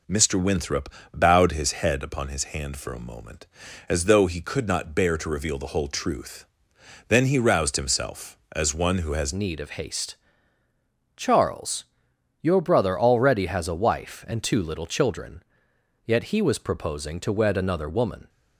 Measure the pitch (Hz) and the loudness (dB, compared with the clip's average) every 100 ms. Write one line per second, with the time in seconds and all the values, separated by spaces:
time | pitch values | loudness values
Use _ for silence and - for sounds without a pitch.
0 | - 101 101 98 92 95 - 71 - - | -2 2 2 2 2 0 0 -4 -4 -18
1 | - 82 85 87 87 76 71 - 85 71 | -16 2 6 8 6 2 -4 -2 -2 -2
2 | 69 - 69 69 - 78 71 69 - 60 | -6 -8 -8 -8 -8 -8 -8 -10 -12 -12
3 | 58 57 55 - - _ - - - 87 | -12 -14 -16 -20 -20 _ -20 -20 -4 -2
4 | 87 107 92 82 - 139 104 87 80 78 | 6 6 6 0 -4 -4 0 -2 -2 0
5 | 90 80 80 73 82 69 67 85 71 - | 0 0 -4 -4 -4 -6 -4 -4 -4 -6
6 | 87 73 - - - _ _ _ - - | -6 -6 -10 -18 -20 _ _ _ -20 -20
7 | _ 113 131 139 117 90 76 - 69 - | _ 2 4 2 4 2 0 -2 -2 -4
8 | 53 50 - - _ - 78 78 87 92 | -4 -10 -18 -20 _ -4 -2 0 0 0
9 | 80 73 73 92 101 76 73 - 80 - | -2 -2 -4 -4 -6 -6 -10 -10 -8 -8
10 | - - _ _ _ _ _ _ _ _ | -8 -12 _ _ _ _ _ _ _ _
11 | _ - - 214 85 - - - - _ | _ -8 2 4 4 -2 -8 -8 -10 _
12 | _ _ _ _ 147 190 170 156 95 92 | _ _ _ _ 2 2 4 4 4 4
13 | 120 123 135 113 90 92 85 85 110 76 | 4 6 4 4 0 -2 -2 0 2 0
14 | - - - 113 - 127 80 78 82 - | -6 -16 -6 -4 0 0 0 -6 -6 0
15 | 135 78 60 76 _ _ _ _ _ _ | 0 0 -12 -16 _ _ _ _ _ _
16 | - 117 127 214 185 107 - 92 85 76 | 0 0 0 0 2 0 -4 -4 -4 -6
17 | 76 82 - 104 107 98 92 85 76 90 | -8 -6 -4 0 2 2 0 -2 -2 -2
18 | 117 71 - _ _ | -2 -6 -18 _ _